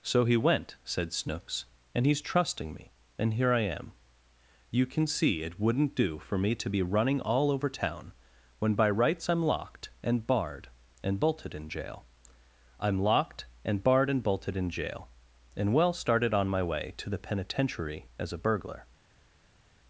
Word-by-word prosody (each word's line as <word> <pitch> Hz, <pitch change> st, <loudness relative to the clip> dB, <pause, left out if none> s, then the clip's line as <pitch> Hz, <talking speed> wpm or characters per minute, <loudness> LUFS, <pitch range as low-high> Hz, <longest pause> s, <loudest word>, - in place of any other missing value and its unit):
"So 125 Hz, -1 st, +4 dB
he 120 Hz, +1 st, +5 dB
went," 115 Hz, -, +2 dB
said -, -, -3 dB
Snooks, -, -, -3 dB, 0.3 s
"and 120 Hz, +3 st, +2 dB
he's 145 Hz, 0 st, +4 dB
trusting 155 Hz, -, 0 dB
me, -, -, -17 dB, 0.3 s
and 110 Hz, 0 st, +1 dB
here 125 Hz, +1 st, +4 dB
I 120 Hz, -, +4 dB
am. 100 Hz, -8 st, -3 dB, 0.8 s
You 125 Hz, +2 st, +3 dB
can 155 Hz, +5 st, +1 dB
see 100 Hz, -, +2 dB
it 80 Hz, +4 st, -8 dB
wouldn't 125 Hz, +7 st, +2 dB
do 80 Hz, -5 st, +1 dB
for 95 Hz, +4 st, -4 dB
me 105 Hz, +5 st, +2 dB
to 100 Hz, -, -4 dB
be 100 Hz, -1 st, +1 dB
running 110 Hz, +10 st, +2 dB
all 130 Hz, +5 st, +2 dB
over 140 Hz, +1 st, 0 dB
town 135 Hz, -, -5 dB, 0.5 s
when, 110 Hz, -1 st, +2 dB
by 110 Hz, 0 st, +5 dB
rights, 155 Hz, -, +2 dB
I'm 170 Hz, -1 st, +3 dB
locked 155 Hz, -, -2 dB
and 120 Hz, -1 st, 0 dB
barred 95 Hz, -, -1 dB, 0.3 s
and 100 Hz, 0 st, -1 dB
bolted 155 Hz, +4 st, 0 dB
in 75 Hz, +1 st, -9 dB
jail. -, -, -8 dB, 0.7 s
I'm 100 Hz, -2 st, +1 dB
locked 105 Hz, -8 st, +2 dB, 0.2 s
and 100 Hz, -2 st, -1 dB
barred 130 Hz, +1 st, +5 dB
and 135 Hz, -3 st, +1 dB
bolted 100 Hz, -1 st, -1 dB
in 90 Hz, -2 st, -1 dB
jail, 85 Hz, -, -6 dB, 0.5 s
and 105 Hz, +1 st, +1 dB
well 170 Hz, +5 st, +5 dB
started 115 Hz, -8 st, +2 dB
on 100 Hz, -1 st, +3 dB
my 95 Hz, -1 st, +1 dB
way 85 Hz, -, -3 dB
to -, -, -8 dB
the -, -, -3 dB
penitentiary 95 Hz, -, -3 dB
as -, -, -5 dB
a -, -, -5 dB
burglar." -, -, -2 dB
110 Hz, 175 wpm, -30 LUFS, 95-135 Hz, 0.8 s, he